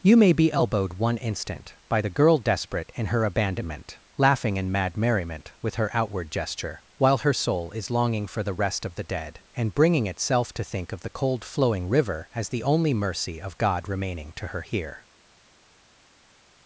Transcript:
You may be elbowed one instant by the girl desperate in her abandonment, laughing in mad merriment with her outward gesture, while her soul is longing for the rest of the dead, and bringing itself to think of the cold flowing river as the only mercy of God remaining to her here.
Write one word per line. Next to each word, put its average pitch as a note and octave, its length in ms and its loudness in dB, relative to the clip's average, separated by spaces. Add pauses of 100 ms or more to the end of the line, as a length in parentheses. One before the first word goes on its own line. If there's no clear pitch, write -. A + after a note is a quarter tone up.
You G#3+ 140 8
may G3+ 160 8
be D#3 180 4
elbowed G2+ 440 0
one A#2 220 0
instant - 580 -6 (120)
by A2 140 0
the G#2 100 -2
girl D3 280 6
desperate G2 580 -2
in A2+ 120 -2
her A2+ 180 0
abandonment, F#2 720 -4 (180)
laughing C3+ 380 2
in F#2+ 160 -2
mad F#2+ 240 0
merriment F#2+ 560 -2 (100)
with A2+ 140 -4
her A2 180 -2
outward G2+ 380 -4
gesture, - 520 -6 (160)
while C3+ 180 4
her C#3+ 160 2
soul F2 380 -2
is G#2+ 200 -8
longing A#2 340 0
for G#2+ 160 -6
the G2 120 -2
rest F#2+ 320 -2
of F2+ 100 -8
the G2+ 80 -6
dead, D#2+ 380 -6 (160)
and A2+ 180 0
bringing D3+ 320 4
itself A#2+ 460 -2
to A2+ 100 -6
think F#2 300 -6
of F#2 80 -10
the - 80 -8
cold C3 340 -2
flowing G#2 460 0
river G2+ 440 0
as A2+ 140 -4
the A#2+ 160 -4
only D3+ 300 2
mercy F#2 480 -2
of F#2+ 160 -10
God F#2+ 320 0
remaining F#2 480 -4
to - 100 -8
her F2 140 -6
here. D#2+ 440 -6 (1600)